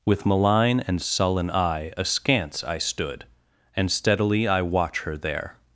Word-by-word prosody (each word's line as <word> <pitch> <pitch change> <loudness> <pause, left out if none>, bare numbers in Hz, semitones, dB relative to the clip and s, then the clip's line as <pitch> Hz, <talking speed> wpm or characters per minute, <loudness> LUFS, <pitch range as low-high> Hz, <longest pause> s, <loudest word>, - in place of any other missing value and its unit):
With 105 -1 +1
malign 105 +5 +4
and 90 -6 -3
sullen 90 +2 0
eye 80 -4 -1
askance 95 - 0
I - - -5
stood, - - -4 0.5
and 95 -2 0
steadily 105 +2 +2
I 95 -1 +2
watch 90 -2 -1
her 75 -2 -6
there. 75 - -6
95 Hz, 145 wpm, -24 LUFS, 85-105 Hz, 0.5 s, malign